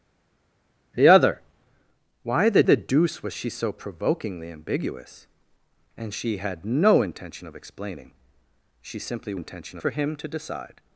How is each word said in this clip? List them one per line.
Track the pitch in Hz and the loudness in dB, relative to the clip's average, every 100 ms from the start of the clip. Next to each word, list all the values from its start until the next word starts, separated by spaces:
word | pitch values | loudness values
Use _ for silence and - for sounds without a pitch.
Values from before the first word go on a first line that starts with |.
| _ _ _ _ _ _ _ _ _ | _ _ _ _ _ _ _ _ _
The | 120 143 | 4 8
other! | 185 123 - _ _ _ _ _ _ _ _ | 8 6 0 _ _ _ _ _ _ _ _
Why | 117 131 214 | -2 2 4
the | 196 | 4
the | 165 | 6
deuce | 135 90 139 170 - | 4 4 2 2 0
was | 104 | -8
she | - 123 | -6 -8
so | - 113 | -4 -4
provokingly | - 104 85 104 165 110 90 82 | -4 -12 -2 -2 0 -4 -6 -10
ambiguous? | 80 78 143 123 64 60 - _ _ _ _ _ _ _ - | -10 -4 -4 -2 -6 -14 -20 _ _ _ _ _ _ _ -12
And | 113 | -10
she | - 120 101 | -6 -4 -4
had | 101 87 | -4 -6
no | 98 131 202 170 | -4 2 6 6
intention | 98 - 87 - 85 | 2 -4 -14 -14 -14
of | |
explaining. | 76 - - 101 78 64 _ _ _ _ _ _ _ | -14 -16 -10 -8 -8 -14 _ _ _ _ _ _ _
She | - 110 | -12 -12
simply | - 117 - | -8 -8 -6
intention | 95 80 90 82 87 | -8 -8 -12 -12 -6
for | 139 | -4
him | 123 147 156 | -2 -4 -4
to | 151 | -8
decide. | 156 - 71 62 - _ | -8 -8 -10 -10 -18 _